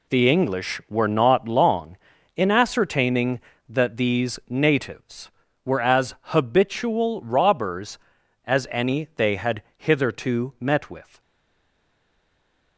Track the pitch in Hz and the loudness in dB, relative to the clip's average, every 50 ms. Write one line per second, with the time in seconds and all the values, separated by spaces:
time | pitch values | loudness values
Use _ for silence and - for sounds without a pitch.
0 | _ _ 131 127 123 123 147 185 180 110 92 92 95 - - - - _ 104 110 | _ _ 2 4 4 4 4 4 2 0 -2 -4 -4 -6 -8 -10 -10 _ -2 0
1 | 110 104 107 110 117 127 131 120 - 113 113 127 165 160 104 87 80 80 85 _ | 0 2 2 4 4 4 4 2 0 -2 2 2 4 2 2 0 -6 -12 -20 _
2 | _ _ _ _ _ _ _ - 190 196 208 233 247 - - 247 202 - - 147 | _ _ _ _ _ _ _ -2 0 2 2 2 2 0 0 -2 -2 -2 0 0
3 | 127 123 123 123 120 127 127 117 _ - _ _ _ - 113 131 123 120 117 113 | 0 2 2 0 0 0 -4 -6 _ -20 _ _ _ -6 0 0 0 0 0 -2
4 | 127 123 123 123 123 123 - - _ _ 123 131 147 151 147 131 - - 90 - | -2 0 0 0 -2 -4 -6 -10 _ _ -2 0 2 2 2 0 -2 -8 -16 -18
5 | _ _ - - - - _ _ _ _ _ _ _ 131 131 131 117 123 131 131 | _ _ -20 -20 -20 -20 _ _ _ _ _ _ _ -4 -2 0 2 2 2 2
6 | 131 120 - _ _ - - 160 135 117 117 180 202 - - - - 240 220 226 | 2 -2 -10 _ _ -2 0 0 0 2 2 2 2 2 -2 -6 -4 -4 -2 -2
7 | 226 233 226 190 117 113 117 135 170 202 202 120 110 95 87 90 104 - - _ | -2 -2 -4 -6 -6 -2 0 2 4 2 2 2 -2 -6 -6 -8 -10 -12 -16 _
8 | _ _ _ _ _ _ _ _ _ 120 127 139 123 - - 120 120 127 131 147 | _ _ _ _ _ _ _ _ _ 0 0 0 0 -2 -4 -2 -2 0 -2 -2
9 | 156 - _ - 113 107 101 98 117 120 113 110 _ _ _ _ - - 156 131 | -4 -8 _ 0 0 0 0 0 -2 -4 -4 -4 _ _ _ _ 0 0 0 2
10 | 139 117 110 - - 131 120 117 123 135 _ _ 123 135 147 143 - - 87 78 | 2 -2 -2 -4 -4 -2 -2 -2 -4 -6 _ _ -2 0 0 0 -2 -6 -16 -16
11 | - _ _ _ _ _ _ _ _ _ _ _ _ _ _ _ _ _ _ _ | -16 _ _ _ _ _ _ _ _ _ _ _ _ _ _ _ _ _ _ _
12 | _ _ _ _ _ _ _ _ _ _ _ _ _ _ _ | _ _ _ _ _ _ _ _ _ _ _ _ _ _ _